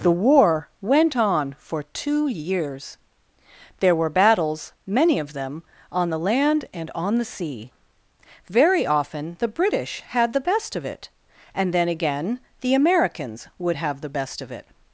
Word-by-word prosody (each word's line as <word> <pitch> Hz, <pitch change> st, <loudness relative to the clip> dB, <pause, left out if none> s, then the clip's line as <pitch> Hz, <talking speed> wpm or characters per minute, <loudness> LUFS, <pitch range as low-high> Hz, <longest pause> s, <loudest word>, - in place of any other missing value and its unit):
The 175 Hz, -1 st, +3 dB
war 205 Hz, -, +5 dB
went 290 Hz, +8 st, +3 dB
on 180 Hz, -, +1 dB
for 155 Hz, -2 st, -6 dB
two 295 Hz, -, -2 dB
years; 160 Hz, -, -4 dB, 0.8 s
there 185 Hz, -2 st, +6 dB
were 165 Hz, -1 st, +1 dB
battles, 165 Hz, -4 st, +3 dB
many 285 Hz, -, +3 dB
of 150 Hz, 0 st, -7 dB
them, 140 Hz, +3 st, -7 dB, 0.3 s
on 180 Hz, -1 st, 0 dB
the 160 Hz, -, -2 dB
land 275 Hz, -, +2 dB
and 165 Hz, -3 st, -7 dB
on 200 Hz, +8 st, 0 dB
the 235 Hz, -, -4 dB
sea. 135 Hz, -, -8 dB, 0.8 s
Very 305 Hz, -, +4 dB
often 150 Hz, +2 st, -2 dB
the 235 Hz, -, 0 dB
British 380 Hz, -, -1 dB
had 235 Hz, -1 st, +1 dB
the 275 Hz, -, +1 dB
best 425 Hz, +9 st, -1 dB
of -, -, -5 dB
it, -, -, -9 dB, 0.4 s
and 190 Hz, -2 st, 0 dB
then 175 Hz, -1 st, +2 dB
again 170 Hz, -, -2 dB, 0.2 s
the 255 Hz, 0 st, +1 dB
Americans 270 Hz, -, +2 dB
would 175 Hz, -1 st, -1 dB
have 145 Hz, -4 st, -4 dB
the 150 Hz, -, -7 dB
best 135 Hz, -2 st, -5 dB
of -, -, -11 dB
it. -, -, -12 dB
180 Hz, 160 wpm, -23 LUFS, 155-255 Hz, 0.8 s, there